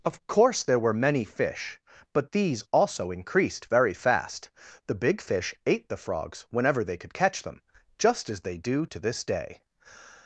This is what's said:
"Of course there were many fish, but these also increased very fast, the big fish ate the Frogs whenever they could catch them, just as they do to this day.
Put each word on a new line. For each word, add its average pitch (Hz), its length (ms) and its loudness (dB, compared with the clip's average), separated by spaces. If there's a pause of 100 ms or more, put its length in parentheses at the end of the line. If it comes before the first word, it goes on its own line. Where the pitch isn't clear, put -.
"Of - 220 -4
course 226 380 4
there 127 160 4
were 113 160 4
many 131 280 2
fish, - 560 -4 (320)
but 139 200 -2
these 175 320 0 (100)
also 131 380 2
increased 92 560 -2
very 117 260 4
fast, - 560 0 (380)
the - 80 -2
big 135 260 0
fish 92 320 -4 (140)
ate 214 220 -2
the 101 80 -6
Frogs 80 520 -8
whenever 123 340 0
they 90 140 -4
could - 160 -16
catch - 300 0
them, - 180 -12 (380)
just 226 280 2
as 98 140 -6
they 90 160 -6
do 135 300 -4
to - 120 -14
this 107 240 -4
day. - 380 -6 (640)